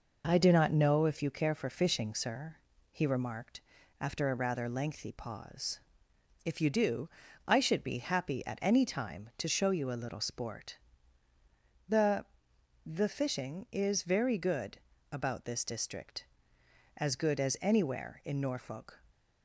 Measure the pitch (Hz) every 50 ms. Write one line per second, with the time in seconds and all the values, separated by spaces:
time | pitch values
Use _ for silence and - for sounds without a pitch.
0 | _ _ _ _ - 160 175 180 170 185 170 165 156 147 151 151 147 147 147 151
1 | 160 160 143 - 147 139 - - 160 156 151 - - 127 - - 180 175 - -
2 | 117 107 107 - - 123 113 127 151 160 156 _ _ _ _ _ _ _ _ -
3 | 160 139 135 127 123 123 113 110 123 _ _ - _ _ - - - _ _ _
4 | 139 139 - - 147 135 131 120 127 123 123 123 120 120 120 131 143 156 143 -
5 | - 107 - - - 123 110 - - - - - - - - - _ _ _ _
6 | _ _ _ _ _ _ _ _ _ 170 151 - 160 147 135 226 233 151 117 123
7 | 143 - - - - - - - _ - 202 269 262 - 214 - - - - 120
8 | - - 180 185 - - 139 117 - - 113 - - 185 226 269 254 - - -
9 | 117 101 73 92 107 117 _ - - 160 - - 196 196 190 170 139 127 123 117
10 | 117 120 - 104 - - - - 123 113 101 - - - - _ _ _ _ _
11 | _ _ _ _ _ _ _ _ _ _ _ _ _ _ _ _ _ - 214 220
12 | 214 208 202 196 - _ _ _ _ _ _ _ _ _ _ _ _ 160 160 170
13 | 208 208 - - 285 285 - - 127 135 151 185 - _ - 196 202 202 202 202
14 | - 170 180 208 240 262 240 180 160 185 165 131 104 104 - - _ _ _ _
15 | _ _ - 135 147 135 117 - _ - 120 - - - 117 110 - - - 87
16 | - - _ - - _ _ _ _ _ _ _ _ _ _ _ _ _ _ -
17 | 160 147 127 - 165 156 147 135 135 135 131 - - 190 220 220 175 131 127 -
18 | 64 - - - _ 160 143 139 139 135 127 123 - - 113 110 - - - -
19 | _ _ _ _ _ _ _ _